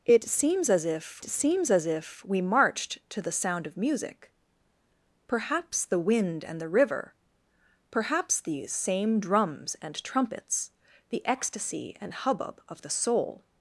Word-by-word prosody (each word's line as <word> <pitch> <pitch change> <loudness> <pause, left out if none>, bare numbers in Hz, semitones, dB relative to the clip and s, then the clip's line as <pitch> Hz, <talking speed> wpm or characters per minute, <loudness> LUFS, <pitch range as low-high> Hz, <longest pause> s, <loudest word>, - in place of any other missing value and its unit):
It 470 -1 +8
seems 345 +4 +2
as 185 -4 +5
if 160 -1 -5
seems 340 +4 +2
as 180 -4 +5
if 160 +6 -5
we 195 -3 0
marched 235 +10 +3
to 210 - -6
the 170 - -5
sound 175 -1 0
of 155 - -11
music; 290 - -3 0.9
perhaps 300 +8 -1
the 185 - +1
wind 180 -4 +1
and 160 0 -9
the 165 - -6
river; 245 +11 +2 0.8
perhaps 310 +10 +2
these 150 -4 -6
same 210 +3 +1
drums 195 -4 +1
and 155 -1 -8
trumpets 260 -1 -1 0.4
the - - -4
ecstasy - - -2
and - - -10
hubbub - - -3
of - - -14
the - - -14
soul. - - 0
205 Hz, 145 wpm, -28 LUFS, -, 0.9 s, It